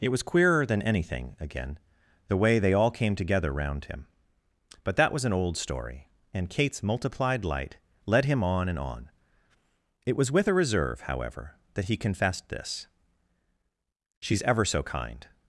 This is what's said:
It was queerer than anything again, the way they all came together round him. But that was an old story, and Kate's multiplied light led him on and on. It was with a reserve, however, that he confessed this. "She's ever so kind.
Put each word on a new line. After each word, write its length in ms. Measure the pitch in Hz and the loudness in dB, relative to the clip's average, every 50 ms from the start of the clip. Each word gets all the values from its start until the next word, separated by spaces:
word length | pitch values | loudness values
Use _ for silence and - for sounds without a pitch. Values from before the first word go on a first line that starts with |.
It 80 | 113 127 | 2 0
was 140 | 127 120 - | 0 0 -2
queerer 420 | - - 175 180 180 170 156 143 | 2 4 4 6 6 4 4 2
than 160 | 110 113 101 | 2 0 2
anything 540 | - 110 110 92 80 - - 62 64 64 - _ | 2 2 2 2 0 -2 -6 -6 -6 -10 -10 _
again, 380 | 80 71 - 64 62 69 73 - _ _ _ _ _ _ _ _ _ | -10 -8 -6 -6 -6 -6 -8 -12 _ _ _ _ _ _ _ _ _
the 80 | - 101 | -2 2
way 220 | 95 107 113 117 113 | 4 4 4 4 4
they 140 | 98 95 95 | 4 4 6
all 180 | 98 110 117 | 6 4 2
came 240 | - - 117 104 101 | 2 0 0 0 0
together 380 | 95 95 85 98 95 82 73 67 | -2 0 0 0 0 0 0 -2
round 320 | 71 71 71 71 71 - | -2 -2 -2 -4 -6 -8
him. 220 | - - 67 69 _ _ _ _ _ _ _ _ _ _ _ _ _ - - _ | -10 -12 -12 -14 _ _ _ _ _ _ _ _ _ _ _ _ _ -20 -8 _
But 120 | 98 92 | -2 0
that 180 | - 156 - - | 2 2 2 0
was 100 | 147 127 | -2 -2
an 60 | 120 | 0
old 260 | 98 92 92 87 80 | 0 0 0 -2 -2
story, 500 | - - - 71 62 58 58 62 67 - _ _ _ _ _ - | -4 -6 -6 -6 -8 -8 -10 -12 -14 -18 _ _ _ _ _ -4
and 160 | 98 90 90 | -4 -4 -2
Kate's 320 | - - 143 135 - - | 0 0 0 0 -2 -4
multiplied 640 | - 101 110 123 - 131 - - 135 127 131 120 98 | -2 -2 -2 -2 -2 -6 -2 -2 -2 0 0 -2 -2
light 320 | 85 71 67 67 - - _ _ _ _ _ _ | -4 -4 -4 -6 -8 -12 _ _ _ _ _ _
led 180 | 101 104 127 135 | 4 4 4 4
him 180 | 139 143 127 95 | 4 2 2 2
on 240 | 90 92 92 90 | 2 2 2 0
and 120 | 90 87 73 | 0 -2 -2
on. 320 | 69 65 60 58 62 - _ _ _ _ _ _ _ _ _ _ _ _ _ _ _ _ _ _ _ | -4 -6 -6 -8 -12 -18 _ _ _ _ _ _ _ _ _ _ _ _ _ _ _ _ _ _ _
It 120 | 127 117 | -2 0
was 140 | 135 135 120 | 0 0 2
with 180 | 139 190 202 | 2 2 4
a 60 | 214 185 | 4 2
reserve, 480 | 185 175 131 107 92 73 62 58 - | 2 2 4 2 2 2 2 -2 -6
however, 540 | - - 67 64 60 58 - 62 60 76 - _ _ _ _ | -6 -6 -4 -4 -4 -6 -8 -12 -14 -14 -18 _ _ _ _
that 120 | - 95 | -4 0
he 120 | 98 113 | 0 -2
confessed 500 | - - 107 95 - 101 95 90 - - | 0 0 -2 0 2 0 0 0 -4 -10
this. 400 | - - - - - - - - _ _ _ _ _ _ _ _ _ _ _ _ _ _ _ _ _ _ _ _ _ _ _ _ _ _ _ | -10 -10 -10 -8 -8 -10 -10 -12 _ _ _ _ _ _ _ _ _ _ _ _ _ _ _ _ _ _ _ _ _ _ _ _ _ _ _
"She's 200 | - - 110 98 - | -2 -2 -2 0 2
ever 200 | 123 123 110 104 | 2 2 2 2
so 180 | - - 73 | 2 0 -2
kind. 460 | 67 - - 67 60 57 57 67 - - _ _ _ | -2 -2 -6 -6 -6 -8 -10 -14 -18 -20 _ _ _